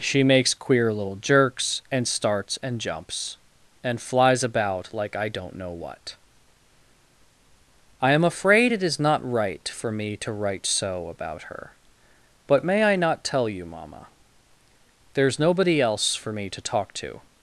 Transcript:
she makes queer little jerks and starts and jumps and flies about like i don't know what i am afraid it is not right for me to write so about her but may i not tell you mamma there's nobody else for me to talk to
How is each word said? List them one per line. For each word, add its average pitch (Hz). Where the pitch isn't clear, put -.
she 139
makes 131
queer 117
little 101
jerks -
and 123
starts -
and 123
jumps 87
and 120
flies 127
about 104
like 107
i 104
don't 92
know 90
what 80
i 131
am 156
afraid 208
it 220
is 165
not 151
right 107
for 117
me 107
to -
write 101
so 90
about 80
her -
but 135
may 196
i 208
not 170
tell 127
you 92
mamma 82
there's 135
nobody 170
else 110
for -
me 104
to -
talk 101
to -